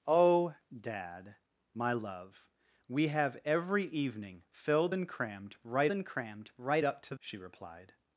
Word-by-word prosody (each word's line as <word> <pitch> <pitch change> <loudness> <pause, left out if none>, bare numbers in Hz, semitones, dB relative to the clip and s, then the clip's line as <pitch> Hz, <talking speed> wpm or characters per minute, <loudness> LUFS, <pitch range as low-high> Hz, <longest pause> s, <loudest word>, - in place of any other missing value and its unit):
"Oh, 175 +1 +7 0.2
dad, 100 -4 -9 0.4
my 120 +1 +1
love, 95 -5 -8 0.4
we 150 +5 +2
have 150 -3 +1
every 175 +6 +2
evening 105 - -5
filled 160 +5 +2
and 185 -1 -1
crammed 100 - -7
right 135 +7 +2
and 195 -1 -2
crammed 110 - -8
right 145 +5 +2
up 140 0 0
to," 135 - -9
she 105 - -10
replied. 90 -1 -16
125 Hz, 140 wpm, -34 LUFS, 100-155 Hz, 0.4 s, Oh